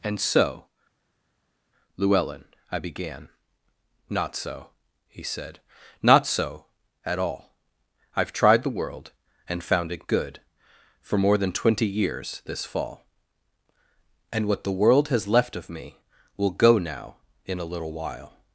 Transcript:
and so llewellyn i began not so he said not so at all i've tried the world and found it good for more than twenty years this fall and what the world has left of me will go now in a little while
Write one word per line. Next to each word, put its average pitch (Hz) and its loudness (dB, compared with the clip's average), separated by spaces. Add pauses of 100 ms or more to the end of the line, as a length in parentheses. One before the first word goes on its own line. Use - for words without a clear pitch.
and 104 -4
so 71 2 (1300)
llewellyn 90 2 (260)
i 90 -4
began 78 -8 (800)
not 90 -2
so - -8 (360)
he - -16
said 78 -10 (420)
not 135 6
so 76 -2 (400)
at 90 -2
all 90 -6 (600)
i've 95 -2
tried 117 6
the 123 -4
world 73 -8 (340)
and 90 -4
found 87 0
it - -10
good 76 -2 (580)
for - -4
more 101 4
than 95 0
twenty 113 2
years 98 -4
this - -8
fall - -8 (1200)
and 107 -2
what 104 -2
the 98 -2
world 123 4
has 104 -2
left 120 2
of 87 -10
me 80 -12 (400)
will 101 2
go 113 6
now 73 -6 (260)
in 90 -6
a 85 -6
little 82 -4
while 76 -8 (140)